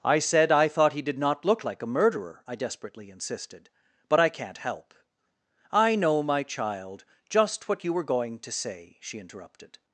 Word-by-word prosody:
"I - - +4
said 155 +1 +4
I 155 0 +7
thought 150 0 +3
he 150 - -5
did 145 -1 -4
not 145 0 -1
look 215 +2 +2
like - - -7
a - - -6
murderer," 225 - 0
I - - -8
desperately 105 -3 -9
insisted, 95 - -10 0.4
"but 155 - +5
I 165 -1 +7
can't - - -11
help" - - -8 0.8
"I 220 +2 +5
know, 155 -7 +2
my 145 -1 0
child, 100 -6 -7 0.2
just 215 0 +1
what 200 -2 -3
you 170 - -1
were 180 0 -2
going 120 -5 -3
to - - -13
say," 90 -1 -7
she 110 - -10
interrupted. 90 -4 -18
150 Hz, 185 wpm, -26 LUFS, 115-175 Hz, 0.8 s, I